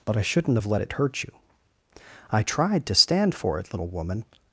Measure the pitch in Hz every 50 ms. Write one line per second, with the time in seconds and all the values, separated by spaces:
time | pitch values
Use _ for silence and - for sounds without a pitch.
0 | _ - 107 107 98 - - 170 165 - 127 110 101 104 107 101 - - - -
1 | 143 139 127 - - - _ _ _ _ _ _ _ _ _ _ _ _ _ -
2 | - - - - - - - 113 110 - - - 160 196 214 165 - - 98 -
3 | - - 170 190 208 196 - - - 98 76 87 92 - - 92 87 87 90 90
4 | 82 87 92 110 110 _ _ _ _ _